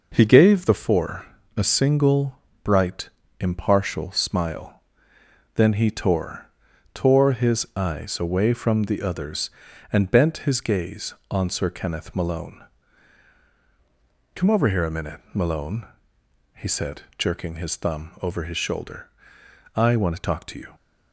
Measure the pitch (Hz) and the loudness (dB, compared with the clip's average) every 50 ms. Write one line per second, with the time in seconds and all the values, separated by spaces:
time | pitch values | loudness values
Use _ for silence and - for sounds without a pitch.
0 | _ _ - - 113 110 127 131 170 208 208 180 - - 101 - - - 107 90 | _ _ 4 4 6 8 10 10 10 10 6 4 2 0 0 0 0 0 0 0
1 | 80 - - 90 - - - _ _ _ _ 110 98 - - - 135 139 151 147 | 0 -2 -8 -12 -16 -18 -20 _ _ _ _ -2 -2 0 0 0 2 2 2 2
2 | 143 139 139 143 143 139 - _ _ _ _ _ _ 104 101 95 95 90 - - | 2 2 2 2 0 -4 -8 _ _ _ _ _ _ 2 4 4 4 2 -4 -10
3 | - - _ _ _ _ _ _ 95 90 87 - - - 101 98 92 - - 80 | -16 -16 _ _ _ _ _ _ -4 -4 -4 -2 2 2 2 2 2 -2 -6 -6
4 | 80 92 - - - - - 92 85 82 78 - - - - _ _ _ _ _ | -8 -4 -4 -4 -4 0 -2 -2 -2 -2 -6 -10 -12 -16 -20 _ _ _ _ _
5 | _ _ _ _ _ _ _ _ _ _ _ - 110 110 104 101 113 110 - - | _ _ _ _ _ _ _ _ _ _ _ 2 2 2 4 2 0 0 -2 0
6 | - 101 87 80 78 - - - - _ _ _ _ _ _ _ _ _ _ - | 0 2 2 2 -2 -8 -14 -16 -18 _ _ _ _ _ _ _ _ _ _ 0
7 | - 131 131 135 135 139 127 113 123 120 117 - - _ _ 98 95 87 78 76 | 2 4 4 6 4 2 2 2 2 0 0 0 -4 _ _ -4 -4 -4 -4 -6
8 | - 104 - - 87 85 90 92 104 117 120 - - 117 110 110 107 101 107 - | -8 -10 -6 -6 -4 -2 0 2 2 2 0 0 0 0 0 0 0 -2 -2 -2
9 | - 95 87 80 73 73 92 - - - _ - - - - - - - - 104 | -2 -4 -4 -4 -8 -8 -8 -8 -10 -10 _ -20 -20 -20 -20 -20 -10 -2 0 0
10 | 101 92 - 117 147 160 - - - 147 131 - - - 104 92 87 90 - 104 | 2 4 4 4 4 4 0 -2 -4 -2 -2 -2 -2 -2 -2 -2 -2 -6 -10 -12
11 | - - - _ _ _ - 95 92 87 - - 95 87 - - - 87 80 80 | -12 -14 -14 _ _ _ -2 -2 -2 -2 -2 -2 -4 -4 -2 -4 -6 -4 -6 -6
12 | - - - 92 87 85 85 80 80 - - - - _ _ _ _ _ _ _ | -10 -6 -4 -4 -2 -2 -4 -6 -8 -12 -16 -20 -20 _ _ _ _ _ _ _
13 | _ _ _ _ _ _ _ _ _ _ _ _ _ _ _ _ _ _ _ _ | _ _ _ _ _ _ _ _ _ _ _ _ _ _ _ _ _ _ _ _
14 | _ _ _ _ _ _ _ - 175 196 220 196 160 110 95 92 85 80 80 82 | _ _ _ _ _ _ _ -2 2 2 2 2 2 2 2 0 -2 -2 -4 -6
15 | 80 76 - - _ _ - 104 90 85 80 76 73 78 98 120 - - _ _ | -8 -8 -12 -16 _ _ -4 -2 -2 -2 -2 -4 -4 -6 -8 -10 -10 -14 _ _
16 | _ _ _ _ _ _ _ _ _ _ _ - - 104 - - - 71 73 - | _ _ _ _ _ _ _ _ _ _ _ -10 -6 -6 -4 -4 -6 -8 -8 -12
17 | - _ _ - - 98 85 - - 82 80 80 85 78 - - - 90 80 76 | -18 _ _ -4 -4 -4 -4 -4 -8 -10 -8 -8 -8 -8 -8 -4 -4 -4 -4 -4
18 | 78 80 - - - 90 90 90 80 82 87 - - - 87 82 85 - - - | -10 -14 -12 -8 -8 -6 -6 -6 -8 -6 -6 -6 -4 -4 -6 -6 -6 -10 -14 -16
19 | - _ _ _ _ - - - - - - _ _ - _ 110 113 117 120 113 | -18 _ _ _ _ -20 -20 -20 -20 -20 -20 _ _ -8 _ 0 2 2 2 2
20 | 104 87 82 85 - - 82 82 - - - - - - - _ _ _ _ _ | 0 0 -2 -4 -4 -4 -4 -4 -6 -14 -14 -14 -16 -16 -20 _ _ _ _ _
21 | _ _ | _ _